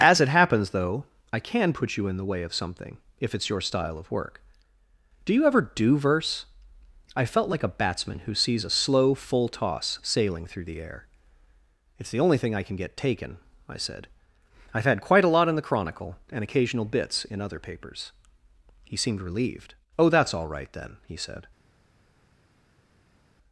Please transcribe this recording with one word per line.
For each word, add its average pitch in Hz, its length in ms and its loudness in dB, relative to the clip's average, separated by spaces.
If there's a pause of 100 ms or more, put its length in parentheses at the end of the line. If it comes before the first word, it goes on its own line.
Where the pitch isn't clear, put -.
As 170 180 8
it 139 100 4
happens, 143 420 4
though, 95 340 -2 (260)
I 110 80 -2
can 190 340 0
put - 220 -4
you 98 120 -2
in 95 100 -2
the 95 80 -4
way 95 160 -2
of 85 140 -6
something, - 420 -8 (220)
if - 160 -4
it's - 140 -4
your 98 120 0
style 80 380 -4
of - 100 -14
work. - 320 -6 (840)
Do 185 80 2
you 277 120 4
ever 277 160 6
do 117 340 2
verse?" 147 520 0 (680)
I 131 80 0
felt 208 260 0
like - 120 -2
a 95 160 -4
batsman 90 480 -4
who 110 80 -6
sees 113 320 0
a - 100 -2
slow 135 380 4
full 123 340 0
toss - 540 -4
sailing 87 460 -2
through 87 180 -10
the 80 160 -10
air. - 240 -12 (920)
"It's 98 100 -12
the 113 100 -2
only 156 200 4
thing 113 160 0
I 98 80 -2
can 98 140 -6
get 90 200 -8
taken," - 400 -4 (320)
I - 80 -12
said. - 300 -10 (680)
"I've 135 160 2
had 107 180 0
quite 190 160 8
a 165 120 4
lot 165 120 6
in 160 80 2
the 151 120 -2
Chronicle 90 500 -2 (140)
and 117 120 -4
occasional 120 420 0
bits 110 400 -2
in 101 140 -8
other 98 200 -6
papers." - 520 -14 (720)
He - 140 -10
seemed 104 240 -2
relieved. 95 540 -4 (240)
"Oh, 165 100 8
that's 156 240 4
all 82 140 -4
right, 73 260 -8
then," - 320 -12
he 80 120 -12
said. - 280 -12 (2000)